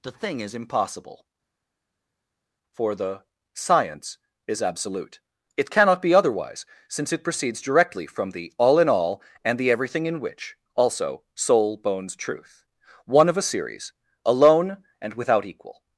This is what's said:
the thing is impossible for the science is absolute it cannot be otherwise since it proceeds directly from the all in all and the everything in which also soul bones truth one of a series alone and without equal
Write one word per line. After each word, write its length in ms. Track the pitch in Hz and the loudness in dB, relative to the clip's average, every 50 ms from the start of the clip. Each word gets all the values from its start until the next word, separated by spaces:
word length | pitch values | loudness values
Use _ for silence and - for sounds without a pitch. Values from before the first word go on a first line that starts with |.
| - | -14
the 80 | 131 | -16
thing 280 | - _ - 208 160 120 | -12 _ -8 -8 -6 -6
is 160 | 104 101 110 | -8 -8 -10
impossible 720 | 117 117 117 - 113 98 - - 95 - - - _ _ _ _ _ _ _ _ _ _ _ _ _ _ _ _ _ _ _ _ _ _ _ _ _ _ _ _ _ _ _ | -12 -10 -4 -2 -2 -2 -2 -6 -16 -16 -18 -20 _ _ _ _ _ _ _ _ _ _ _ _ _ _ _ _ _ _ _ _ _ _ _ _ _ _ _ _ _ _ _
for 220 | _ - 117 107 104 | _ -4 -2 -2 -2
the 280 | 95 98 95 98 98 _ _ _ _ _ _ | -4 -6 -6 -6 -10 _ _ _ _ _ _
science 640 | _ - - - 180 156 117 80 76 78 - - - _ _ _ _ _ _ | _ -12 0 2 2 2 2 -2 -10 -14 -16 -18 -18 _ _ _ _ _ _
is 160 | - 110 104 | -6 -4 -2
absolute 580 | 110 92 87 - - 101 95 95 92 - - _ _ _ _ _ _ _ _ | -2 -4 -4 -6 -10 -8 -8 -8 -10 -10 -18 _ _ _ _ _ _ _ _
it 160 | - - - | -6 -6 0
cannot 300 | - 214 208 196 185 180 | 2 4 4 4 4 2
be 120 | 190 170 170 | 2 4 4
otherwise 520 | 190 190 151 110 92 73 60 - - - _ - _ _ | 6 4 4 -2 -2 -8 -10 -12 -18 -18 _ -20 _ _
since 240 | _ - - 147 - | _ -8 -8 -4 -4
it 140 | 165 160 _ | -6 -4 _
proceeds 360 | 170 160 - 147 123 110 - | -6 -6 -4 -6 -6 -6 -6
directly 460 | - 135 135 160 175 170 - 92 80 | -6 2 4 4 4 2 -2 -12 -12
from 240 | - _ - 98 98 | -10 _ -6 -6 -6
the 220 | 87 90 85 - _ | -6 -10 -12 -12 _
all 220 | - 120 127 147 165 | 2 4 6 6 6
in 80 | 170 | 4
all 340 | 151 117 92 85 87 101 - _ - _ _ _ | 4 2 2 0 -2 -4 -6 _ -20 _ _ _
and 160 | 113 120 120 | -4 -2 0
the 120 | 127 123 | 2 0
everything 340 | 120 113 131 127 - 165 160 | 2 0 0 -4 -4 -6 -4
in 160 | 165 165 156 | -4 -6 -6
which 340 | 120 - - - - - - _ _ _ _ | -8 -10 -10 -12 -18 -18 -18 _ _ _ _
also 480 | - 123 120 - - 85 71 67 - _ _ _ | 0 0 0 0 -4 -6 -6 -6 -10 _ _ _
soul 400 | - - - 123 113 107 107 107 | -8 0 2 4 4 4 0 -4
bones 400 | 104 - 104 98 95 95 95 - | -4 -4 -4 -4 -4 -8 -12 -12
truth 480 | _ - - - - - - _ _ _ _ _ _ _ _ - _ _ | _ -10 -10 -10 -10 -12 -20 _ _ _ _ _ _ _ _ -20 _ _
one 220 | - 127 147 156 | 4 6 6 6
of 100 | 175 165 | 6 2
a 40 | 196 | -2
series 500 | 190 - - 98 73 58 52 50 - - _ _ _ _ _ _ _ | -4 -4 -4 -6 -6 -8 -12 -16 -18 -18 _ _ _ _ _ _ _
alone 580 | - 123 127 143 151 156 165 180 190 196 196 _ _ _ _ | 0 4 8 8 8 8 6 2 -2 -8 -12 _ _ _ _
and 140 | - 110 107 | -14 -12 -10
without 300 | 117 120 - 117 104 98 | -8 0 2 0 0 0
equal 360 | 98 85 _ - - - _ _ _ _ | -4 -16 _ -20 -20 -20 _ _ _ _